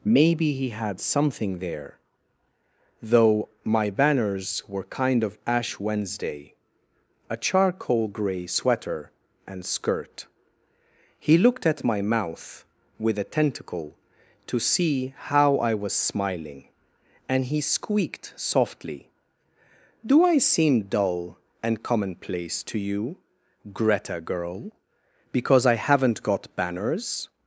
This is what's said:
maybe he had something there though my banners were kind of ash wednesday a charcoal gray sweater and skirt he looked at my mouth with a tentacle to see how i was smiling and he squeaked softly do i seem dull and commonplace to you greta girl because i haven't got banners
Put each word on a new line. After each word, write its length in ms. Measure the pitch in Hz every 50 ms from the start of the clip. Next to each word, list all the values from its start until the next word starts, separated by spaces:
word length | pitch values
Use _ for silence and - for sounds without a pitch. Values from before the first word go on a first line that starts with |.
| _
maybe 500 | 104 113 135 156 165 165 156 165 151 139
he 160 | 131 135 120
had 300 | 104 110 117 104 95
something 600 | - - - - 143 151 147 - - 113 98 92
there 400 | 87 90 87 80 76 71 - - _ _ _ _ _ _ _ _ _ _ _ _ _ _ _ _ _ _ _ _ _
though 480 | 120 107 117 117 113 110 107 107 104 _ _ _ _
my 240 | 110 110 110 107 104
banners 760 | 98 110 139 151 147 131 110 101 98 95 95 - - - -
were 180 | - 98 98 92
kind 400 | _ - - 131 131 131 120 110
of 140 | 101 - _ _
ash 320 | - 120 120 113 - -
wednesday 760 | - 101 107 107 104 101 90 - - 90 80 76 73 71 - _ _ _ _ _ _ _ _ _ _ _ _ _ _ _ _
a 60 | 113
charcoal 720 | - - - - 190 196 190 180 185 - - 127 113 110
gray 380 | 107 104 110 104 98 95 90 90
sweater 680 | 90 - - - 127 120 113 - 90 85 78 73 - _ _ _ _ _ _ _
and 200 | - 98 92 87
skirt 600 | - - - - 110 95 82 73 - _ - - _ _ _ _ _ _ _ _ _ _ _ _ _ _ _ _ _ _
he 200 | _ - - 156
looked 280 | 170 196 247 247 - -
at 180 | 165 151 - -
my 160 | 120 110 101
mouth 640 | 98 104 117 113 98 82 82 - - - - - _ _ _ _ _ _ _
with 200 | _ 110 113 104
a 80 | 101 -
tentacle 720 | - - 151 156 147 - - - - - 85 78 76 - _ _ _ _ _ _ _ _ _ _
to 120 | - -
see 560 | 117 - - - - 175 160 143 131 127 131 135
how 420 | - - - 143 143 147 143 139
i 160 | - - 117 110
was 200 | 104 104 98 -
smiling 720 | - - - - 101 98 98 92 85 78 76 69 67 - _ _ _ _ _ _ _ _ _ _ _ _
and 180 | - 131 131 131
he 160 | 123 147 151
squeaked 720 | 143 - - - - - 208 214 185 - - - - - -
softly 760 | - - - - 139 123 - - _ - - 76 69 - _ _ _ _ _ _ _ _ _ _ _ _ _ _ _ _ _ _ _ -
do 200 | 220 262 311 359
i 140 | 359 339
seem 460 | 277 - - - - 160 151 135 113 101
dull 540 | 101 110 104 101 92 87 87 87 90 - _ _ _ _ _
and 220 | - 117 113 110 -
commonplace 800 | - 120 110 101 95 90 _ - - 92 87 87 82 - - -
to 140 | - -
you 400 | 107 98 101 101 101 107 135 185 _ _ _ _ _ _ _ _ _ _ 107 98
greta 460 | - 113 110 107 95 - - 92 85
girl 520 | 82 - 95 87 85 87 90 98 143 220 _ _ _ _ _ _ _ _ _ _ _ _
because 340 | - 123 120 - 139 127 117
i 80 | 127 117
haven't 480 | 110 - - 143 135 131 123 110 -
got 340 | - 110 101 95 - - _
banners 760 | - 92 87 87 90 101 120 151 214 240 - - - - _ _ _ _